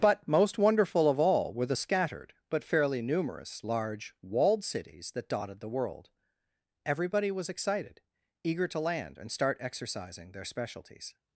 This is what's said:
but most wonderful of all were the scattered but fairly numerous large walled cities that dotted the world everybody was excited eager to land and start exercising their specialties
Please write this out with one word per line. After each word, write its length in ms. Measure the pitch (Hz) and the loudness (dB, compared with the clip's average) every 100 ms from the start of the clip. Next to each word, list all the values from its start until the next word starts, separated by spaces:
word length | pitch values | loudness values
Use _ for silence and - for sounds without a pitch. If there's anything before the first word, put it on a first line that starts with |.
but 260 | 208 196 - | 6 4 4
most 300 | 156 202 - | 4 4 4
wonderful 500 | 208 220 196 175 151 | 4 4 4 6 4
of 120 | 135 | 6
all 340 | 170 151 82 | 4 4 2
were 140 | 110 123 | -2 0
the 80 | |
scattered 600 | 131 - 190 165 80 65 _ _ | 0 0 0 0 -4 -14 _ _
but 140 | 156 | -4
fairly 380 | - 165 143 131 | 2 2 2 0
numerous 640 | 117 170 147 80 67 - | 0 0 -2 -6 -12 -10
large 500 | 107 113 110 107 - _ | -2 -2 -2 -8 -12 _
walled 420 | 98 110 170 214 | -4 2 4 2
cities 480 | - 104 - 82 - | -2 -6 -8 -14 -10
that 180 | 123 - | -10 -4
dotted 300 | 110 101 98 | -4 -4 -8
the 80 | 110 | -6
world 440 | 127 117 73 - _ _ _ _ _ _ _ | -4 -4 -6 -18 _ _ _ _ _ _ _
everybody 480 | - 147 175 208 202 | -4 -2 0 0 0
was 160 | 190 175 | -4 -6
excited 520 | 165 - 202 107 - _ _ _ _ | -4 -2 -2 -6 -16 _ _ _ _
eager 240 | 165 165 180 | -2 0 -2
to 100 | 156 | -2
land 400 | 160 170 80 67 | -2 -2 -6 -10
and 160 | 107 | -12
start 240 | - 135 - | -2 0 0
exercising 760 | 127 - 120 110 92 90 87 | -8 -8 -8 -8 -10 -14 -14
their 120 | 95 | -12
specialties 720 | 92 - 117 - - - - _ _ | -10 -8 -8 -10 -18 -18 -18 _ _